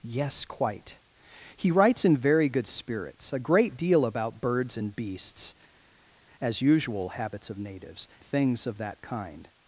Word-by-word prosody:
"Yes, 135 +5 -2
quite. - - -5 0.6
He 185 - +1
writes 200 +6 +6
in 160 -6 +7
very 145 +3 +4
good 130 -1 -2
spirits. 120 +3 -6
A 135 - -1
great 175 - +3
deal 165 -2 +4
about 115 -1 -4
birds 125 -1 -1
and 105 -2 -6
beasts, 100 -5 -5 0.9
as 115 -2 -1
usual, 130 -10 +3
habits 110 -2 -7
of 105 - -10
natives, 100 -2 -11 0.2
things 130 -5 0
of 115 -4 -6
that 105 -2 -8
kind. - - -10
125 Hz, 150 wpm, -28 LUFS, 110-145 Hz, 0.9 s, in